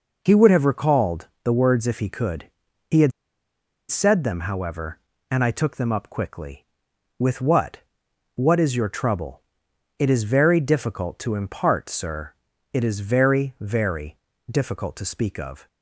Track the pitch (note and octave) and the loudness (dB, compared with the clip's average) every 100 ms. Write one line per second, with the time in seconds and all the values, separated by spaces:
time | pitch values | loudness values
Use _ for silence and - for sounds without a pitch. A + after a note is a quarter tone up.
0 | _ _ - G#3 A3 F3+ C#3 C3+ D#3 C#3+ | _ _ 4 8 8 6 4 2 2 2
1 | F#2+ E2 - _ B2 A#2+ B2+ B2 A#2+ A2+ | 2 -4 -10 _ -2 2 2 2 0 -4
2 | G2+ - G#2+ E2 - _ _ _ _ D#3+ | -6 -4 -6 -6 -12 _ _ _ _ 2
3 | D3 - _ _ _ _ _ _ - - | 2 0 _ _ _ _ _ _ -12 0
4 | G3+ G#3 B2 F2 F2 F#2+ F2 E2 D#2+ - | 2 2 0 -4 -4 -4 -6 -6 -10 -10
5 | _ _ _ B2+ A#2+ - D3+ - A#2+ G#2+ | _ _ _ 0 0 0 -4 -2 -4 -4
6 | - - F#2 - C#2+ C#2 _ _ _ _ | -6 -8 -8 -8 -14 -14 _ _ _ _
7 | _ _ B2+ - C3 E3 D#2+ - _ _ | _ _ -4 0 0 0 0 -14 _ _
8 | _ _ _ - C3+ E3+ D#3 B2 G#2+ - | _ _ _ -2 0 2 2 0 -4 -2
9 | B2+ F#2+ D2 - _ _ _ _ _ _ | -2 -2 -6 -12 _ _ _ _ _ _
10 | C#3 B2+ G#2+ C3 D#3+ E3+ C3+ D3+ A#2 - | 0 2 2 2 4 2 2 0 -2 -6
11 | F2 - - G#2 G2 - D#3+ F#2+ - - | -8 -6 -6 -4 -6 -2 0 0 -4 -10
12 | E2+ D2+ D#2 _ _ _ _ C3+ A#2 G2+ | -8 -8 -10 _ _ _ _ -2 -2 -4
13 | G2+ B2+ C3+ C3+ C#3 _ G#2 A2+ G#2 D#2+ | -2 2 4 2 -2 _ -4 -2 -2 -4
14 | D2+ _ _ _ - C#3+ B2+ F#2 F2+ - | -8 _ _ _ -4 -4 -2 -6 -8 -8
15 | G2 - G#2+ - C2+ C#2 _ _ | -12 -4 -4 -4 -12 -12 _ _